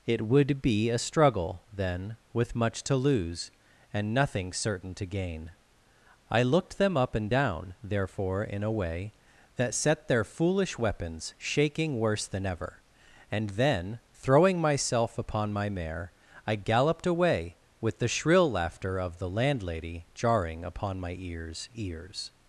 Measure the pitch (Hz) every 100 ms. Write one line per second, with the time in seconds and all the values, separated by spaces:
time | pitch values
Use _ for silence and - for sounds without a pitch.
0 | - 117 107 139 139 139 139 104 113 117
1 | - - 147 104 85 92 - 101 95 87
2 | 98 113 _ 117 120 120 113 - - 135
3 | 139 127 85 85 - _ _ _ _ 104
4 | 104 120 143 104 90 - 113 92 92 90
5 | 92 101 92 78 80 - _ _ _ _
6 | _ _ _ 110 123 165 - - 196 160
7 | 127 117 107 123 139 82 92 - 95 101
8 | 95 - 95 95 110 101 107 110 85 85
9 | 101 _ _ - _ - 120 - 151 156
10 | - 123 104 - 170 190 185 - 113 -
11 | 85 82 - - - - 151 156 160 123
12 | 110 107 - 98 95 90 - - _ _
13 | - - - 104 107 95 139 104 90 117
14 | _ - - 139 185 180 156 143 - 123
15 | 113 - 113 107 107 101 104 95 80 80
16 | 90 _ _ - - 110 101 113 147 165
17 | 180 170 175 104 85 - _ _ 113 -
18 | 120 - 151 185 165 98 85 - 95 92
19 | 90 85 92 101 135 135 90 80 82 82
20 | - - 117 117 82 80 85 - 101 95
21 | 87 90 92 82 82 80 - 113 98 80
22 | 92 - - _